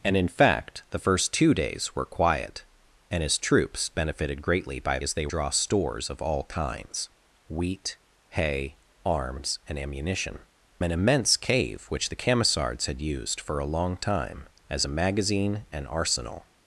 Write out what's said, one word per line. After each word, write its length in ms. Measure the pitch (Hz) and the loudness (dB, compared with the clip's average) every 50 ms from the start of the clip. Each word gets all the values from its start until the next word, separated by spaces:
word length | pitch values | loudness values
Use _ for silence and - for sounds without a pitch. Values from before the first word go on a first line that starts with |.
| - | 2
And 140 | 104 98 | 4 4
in 100 | 98 90 | 4 4
fact 560 | - - - 147 120 73 57 - - _ - - _ | 2 4 6 6 6 6 2 -2 -8 _ -16 -12 _
the 100 | - 82 | -8 0
first 340 | - 95 95 90 - - - | 2 2 4 4 2 0 2
two 200 | - 156 165 131 | 4 4 4 4
days 380 | - 73 53 50 - - - - | 4 2 -2 -2 -6 -6 -6 -4
were 220 | 69 65 - - | -6 -6 -6 0
quiet, 480 | - 85 85 78 67 53 50 - - - _ _ _ _ _ _ _ _ _ | 2 4 4 4 2 -2 -8 -10 -14 -16 _ _ _ _ _ _ _ _ _
and 120 | 87 85 | -2 0
his 160 | 80 73 - | 2 2 0
troops 520 | - - - 143 110 71 - - - - - | 0 2 4 4 4 4 2 -2 -6 -6 -4
benefited 520 | _ - 80 78 73 - 78 71 69 67 | _ -2 -2 -2 -2 -2 -4 -4 -4 -4
greatly 380 | 71 - 85 92 - 65 69 64 | 0 0 0 0 0 -4 -8 -4
by 200 | - 69 67 67 | -2 -2 -2 0
as 120 | 71 69 - | -2 -2 -2
they 120 | 80 76 | -2 -2
draw 220 | 71 82 80 71 73 | -2 -2 -2 -2 0
stores 600 | - - - - 113 101 85 65 53 55 - - | 0 -2 0 2 2 2 2 0 -2 -6 -8 -8
of 140 | 69 - | -8 -4
all 220 | - 78 78 69 - | -2 -2 -2 -2 -2
kinds, 640 | _ - 87 76 65 57 - - - - - - - _ _ _ _ _ _ _ _ | _ -4 -4 -2 -2 -4 -6 -10 -10 -8 -8 -8 -8 _ _ _ _ _ _ _ _
wheat, 480 | 78 80 87 90 95 - _ - - _ _ _ _ _ _ _ | -4 -2 -2 -2 -2 -4 _ -10 -10 _ _ _ _ _ _ _
hay, 460 | - - 82 76 71 69 69 67 - _ _ _ _ _ _ | -2 0 0 0 0 -2 -4 -6 -10 _ _ _ _ _ _
arms, 540 | 95 82 73 65 64 65 65 67 - - - _ | 0 0 0 0 -4 -6 -6 -6 -6 -6 -6 _
and 120 | - 78 69 | -8 -6 -6
ammunition, 600 | 73 71 69 67 73 87 95 - - - - - - _ _ _ _ _ _ _ | -4 -6 -6 -4 -2 -2 -2 -2 -4 -6 -8 -12 -18 _ _ _ _ _ _ _
an 80 | 90 85 | -2 0
immense 460 | 85 85 95 117 143 139 104 - - | 2 2 4 4 4 4 4 2 2
cave 500 | - - - 120 127 82 57 52 - - - | 2 2 0 2 2 2 0 -4 -10 -8 -6
which 200 | 78 - - - | -4 -4 -4 -4
the 80 | - | -6
Camisards 680 | - - 123 123 120 107 - - - 71 60 60 60 - | -2 0 2 4 4 4 4 2 2 0 -2 -2 -4 -4
had 140 | - 71 65 | -4 -4 -4
used 400 | 76 76 73 65 53 - - - | -4 -4 -4 -4 -4 -6 -6 -6
for 180 | - - 73 71 | -4 -4 -2 -2
a 80 | 71 | -2
long 300 | 71 78 82 87 90 90 | 0 0 0 0 0 -2
time 500 | - - 104 104 85 65 50 - 65 67 - _ _ _ - | -2 -2 0 0 0 -2 -4 -8 -12 -16 -18 _ _ _ -6
as 140 | 67 71 | -2 -2
a 60 | - 69 | -2 -2
magazine 760 | 71 76 87 95 98 107 98 98 104 98 98 101 101 104 110 - | 0 2 2 2 2 2 2 2 2 2 2 2 0 -2 -6 -8
and 140 | - 76 71 | -8 -8 -6
arsenal. 580 | 58 69 82 82 - - - 60 58 - - - _ _ _ _ | -4 -2 -2 0 0 0 -2 -2 -8 -10 -14 -16 _ _ _ _